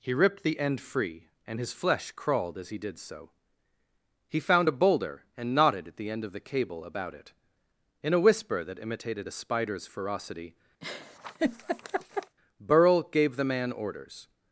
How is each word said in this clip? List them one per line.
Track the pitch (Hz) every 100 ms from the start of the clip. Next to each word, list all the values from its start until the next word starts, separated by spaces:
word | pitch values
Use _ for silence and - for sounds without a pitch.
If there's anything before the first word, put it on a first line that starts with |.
He | -
ripped | 127 190 196
the | 160 160
end | 143 135
free | - 135 95 82 _ _
and | - 113
his | 120
flesh | - 180 143 -
crawled | - - 131 87 82
as | 87
he | 104
did | 101 82
so. | - 78 80 _ _ _ _ _ _ _ _ _ _
He | 160
found | - 180 165
a |
boulder | 131 190 151 85 71 _ -
and | 120 135
knotted | 156 101 82
at | 80
the | 104
end | 110
of | 107
the | 92
cable | - 139 101 85
about | 85 98 90 -
it. | - _ _ _ _ _ _ _
In | 147
a | 175
whisper | 196 - - 95
that | 82 92
imitated | 110 113 117 101 95
a |
spider's | - - 117 110 95 -
ferocity, | - 98 101 - 85 82 _ _ _ - - - - - - 311 233 - - - 392 - - - _ _ _
Burl | 101 151 175 180
gave | 147 151 151 123
the |
man | 135 127 123
orders. | 107 104 73 67 - - _ _